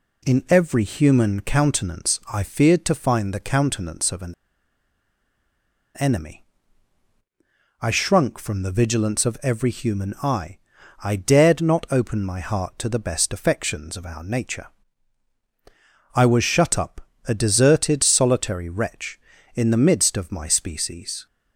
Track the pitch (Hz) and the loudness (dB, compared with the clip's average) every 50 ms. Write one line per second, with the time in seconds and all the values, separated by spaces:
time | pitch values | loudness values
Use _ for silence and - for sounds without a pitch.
0 | _ _ _ _ _ 135 127 127 - - 175 185 175 - - 120 104 - - - | _ _ _ _ _ 2 2 2 4 4 4 4 4 4 0 0 0 -2 0 2
1 | 147 143 135 123 113 104 101 101 - - 127 143 147 147 - - 104 87 82 85 | 4 6 6 6 4 2 -2 -4 -2 0 2 2 2 2 0 -2 -4 -6 -8 -6
2 | - - - - _ - - 104 98 - - - 147 156 175 175 _ - 160 - | -4 -4 -4 -4 _ -6 -6 -6 -6 -6 0 4 6 6 6 4 _ -2 -4 -2
3 | - 131 123 113 101 98 95 98 - - 139 139 143 135 - - 90 82 76 - | 0 0 0 0 0 -4 -6 -8 -6 -2 0 0 0 0 -2 -4 -8 -10 -8 -6
4 | - - - 85 92 87 85 _ _ _ _ _ _ _ _ _ _ _ _ _ | -6 -6 -6 -6 -10 -12 -14 _ _ _ _ _ _ _ _ _ _ _ _ _
5 | _ _ _ _ _ _ _ _ _ _ _ _ _ _ _ _ _ _ _ - | _ _ _ _ _ _ _ _ _ _ _ _ _ _ _ _ _ _ _ -2
6 | 139 139 123 90 76 78 - - _ _ _ _ _ _ _ _ _ _ _ _ | 0 0 0 -2 -4 -12 -18 -20 _ _ _ _ _ _ _ _ _ _ _ _
7 | _ _ _ _ _ _ _ _ _ _ _ _ _ _ _ _ - 113 107 - | _ _ _ _ _ _ _ _ _ _ _ _ _ _ _ _ -4 -2 -2 -2
8 | - - 196 185 139 107 - - - - 107 95 95 95 90 110 120 110 120 113 | 0 4 4 4 4 2 -4 -8 -8 -6 -4 -4 -4 -2 0 0 0 2 2 -2
9 | 107 107 104 - - 120 110 - - 135 120 107 127 123 110 - - 117 104 98 | 0 -2 -2 -2 -2 -2 -4 -2 -4 -4 -2 0 -2 -4 -4 -2 -4 -2 -2 -2
10 | 98 98 104 - - 143 131 101 80 - - _ _ _ _ _ - - - - | -4 -6 -6 -4 -4 -2 -2 -4 -6 -10 -16 _ _ _ _ _ -20 -20 -20 -10
11 | - 101 104 98 92 - 139 143 156 165 165 - 165 160 160 170 - _ - 127 | -4 -4 -4 -4 2 4 6 6 6 6 4 2 2 0 0 0 -2 _ -2 -2
12 | 117 - - 107 98 92 90 92 90 - 110 98 92 - _ - - 117 110 117 | -2 -2 -4 -6 -6 -6 -6 -8 -6 -4 -4 -4 -4 -6 _ -8 -6 -4 -4 -4
13 | 104 95 82 - - - 101 - - 170 147 - - - - 78 73 85 - 92 | -4 -6 -4 -4 -4 -4 -4 -2 0 0 0 0 -4 -8 -8 -8 -12 -14 -14 -12
14 | 87 85 80 78 80 92 117 131 110 - - - - - _ _ _ _ _ _ | -12 -12 -12 -12 -8 -6 -6 -6 -6 -6 -12 -12 -12 -18 _ _ _ _ _ _
15 | _ _ _ _ _ _ _ _ _ _ _ _ _ - _ _ _ _ _ _ | _ _ _ _ _ _ _ _ _ _ _ _ _ -20 _ _ _ _ _ _
16 | _ _ _ 123 127 120 120 120 107 - - - 165 - - - 85 - _ - | _ _ _ 4 4 6 4 4 2 2 2 2 2 2 2 -2 -2 -6 _ -20
17 | - _ _ _ _ - 117 104 117 107 101 107 131 135 160 - - - 151 139 | -20 _ _ _ _ -6 -4 -2 0 0 4 4 6 6 6 4 2 -2 0 0
18 | - - - - 131 123 127 117 - - 98 90 87 85 87 98 113 90 - _ | 2 2 2 2 4 2 2 0 -2 -6 -6 -8 -8 -8 -4 -4 -4 -6 -6 _
19 | - - - _ _ _ _ _ _ _ _ 123 117 113 113 113 131 180 170 95 | -14 -14 -14 _ _ _ _ _ _ _ _ 0 0 2 2 4 4 4 4 2
20 | - - - 107 90 - 101 82 76 78 - - _ 92 78 76 - - 85 85 | 0 -2 -2 -4 -6 -6 -8 -10 -4 -2 -4 -4 _ -6 -8 -8 -8 -8 -8 -14
21 | - - - - - _ _ _ _ _ _ | -12 -12 -12 -12 -14 _ _ _ _ _ _